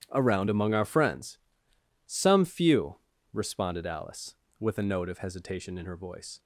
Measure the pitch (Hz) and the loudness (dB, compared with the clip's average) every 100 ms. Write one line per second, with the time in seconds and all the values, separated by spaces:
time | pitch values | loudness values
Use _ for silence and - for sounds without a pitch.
0 | - 135 123 98 101 104 107 107 104 156 | -2 2 4 4 2 2 2 2 2 2
1 | 135 67 - - _ _ _ _ _ _ | 2 0 -12 -18 _ _ _ _ _ _
2 | _ - 190 196 175 - 170 127 73 - | _ 0 4 4 4 2 4 4 2 -10
3 | _ _ _ 107 104 - 92 85 85 78 | _ _ _ -6 -6 -4 -4 -4 -6 -6
4 | - - - _ _ _ 107 104 101 92 | -10 -14 -16 _ _ _ -4 -2 -2 0
5 | 87 87 95 90 - 92 - 90 87 87 | -2 -6 -8 -10 -8 -8 -8 -10 -10 -12
6 | 92 87 - - | -12 -14 -16 -18